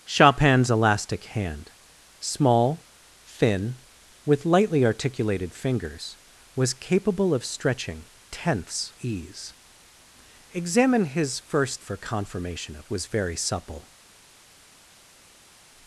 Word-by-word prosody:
Chopin's 140 -4 +7
elastic 110 -2 +2
hand, 85 - -7 0.5
small, 130 +3 +2 0.4
thin, 105 +6 -1 0.5
with 145 0 +2
lightly 170 -5 +4
articulated 110 -5 -2
fingers, 115 - -5 0.4
was 130 0 +1
capable 190 +5 +1
of 125 -4 -1
stretching 120 - -4 0.2
tenths - - -3
ease. 100 -10 -8 1.0
Examine 215 +6 +3
his 145 -3 -2
first 140 -4 -2
for 100 - -10
confirmation 90 -7 -7
of 75 - -19
was 95 -5 -4
very 95 -8 -3
supple. - - -4
125 Hz, 90 wpm, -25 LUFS, 105-150 Hz, 1.0 s, Chopin's